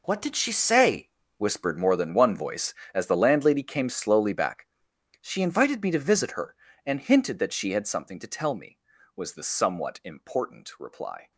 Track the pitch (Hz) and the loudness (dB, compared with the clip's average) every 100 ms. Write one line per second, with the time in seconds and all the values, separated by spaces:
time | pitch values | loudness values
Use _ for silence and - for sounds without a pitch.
0 | - 208 294 - - 220 - 233 233 85 | -2 -4 -4 -4 -4 -2 2 6 6 2
1 | - _ _ _ 104 - 90 78 92 90 | -10 _ _ _ -2 0 -4 2 2 2
2 | 82 92 123 90 71 - - - - 95 | 2 4 4 2 -6 -6 -10 -10 -6 -4
3 | 90 87 - 147 147 143 135 147 131 - | 0 4 4 6 4 2 -2 -6 -4 -4
4 | - 107 107 85 69 - _ _ _ _ | 2 4 4 -2 -4 -6 _ _ _ _
5 | _ _ - 190 180 180 277 254 196 160 | _ _ -10 -2 -2 2 0 0 -2 0
6 | 139 208 - - - _ _ _ - 139 | 2 0 0 -6 -10 _ _ _ -6 -6
7 | - 277 262 117 95 - 98 101 104 87 | 4 4 4 -2 -2 -2 -2 -2 -2 -6
8 | 73 92 - - 156 107 - _ _ _ | -8 -14 -12 -4 -4 -4 -10 _ _ _
9 | _ - 85 - 71 - 101 90 69 - | _ -10 -10 -8 -8 0 0 0 -8 -8
10 | 90 76 - 127 120 55 - - 64 - | -16 -18 -6 -6 -6 -12 -20 -16 -16 -12
11 | 50 50 - | -12 -12 -18